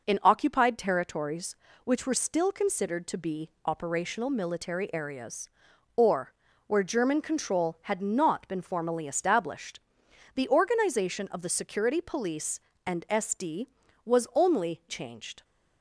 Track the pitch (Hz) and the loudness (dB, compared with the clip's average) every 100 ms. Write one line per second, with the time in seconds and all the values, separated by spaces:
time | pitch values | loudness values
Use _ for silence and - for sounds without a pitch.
0 | - 202 185 214 294 - 247 233 190 180 | 0 6 6 6 2 4 2 2 0 0
1 | 180 165 147 165 185 - _ - - 254 | 0 -4 -4 -6 -8 -14 _ -12 -2 0
2 | - 233 - 311 370 - 403 - 185 175 | 0 -2 0 0 0 0 -2 0 -2 -4
3 | 175 196 160 151 156 _ - 156 170 170 | -6 -6 -6 -6 -8 _ -4 -4 -2 -2
4 | 170 - 247 262 175 170 - 175 202 165 | -2 -4 -2 -2 -2 -4 -4 -6 -4 -6
5 | 147 135 110 - - _ _ _ _ - | -6 -10 -12 -12 -14 _ _ _ _ 4
6 | 226 147 127 _ _ _ _ 208 185 233 | 4 4 -2 _ _ _ _ 0 2 2
7 | 262 294 - 320 - 185 165 - - 190 | 2 2 0 -4 0 0 0 -4 -6 -4
8 | 202 226 311 170 - 190 - 180 165 165 | 0 2 2 2 -4 -8 -4 -4 -2 -4
9 | 147 - 185 226 160 - - - _ _ | -4 -2 2 2 2 -10 -14 -18 _ _
10 | _ - - - 262 294 381 453 415 233 | _ -20 -10 -4 4 4 4 2 2 2
11 | 180 - 196 180 170 - 170 - 226 320 | -2 -4 -8 -8 -4 -4 -4 0 0 0
12 | - 311 190 156 - - _ _ - 175 | -4 -4 -4 -4 -6 -8 _ _ -6 -6
13 | - 220 - - 175 165 262 _ _ _ | 0 -2 0 -6 -6 -6 -8 _ _ _
14 | - 240 226 285 370 269 170 165 _ - | 2 2 2 4 4 4 0 -6 _ -12
15 | 131 117 - - _ _ _ _ | -10 -12 -16 -18 _ _ _ _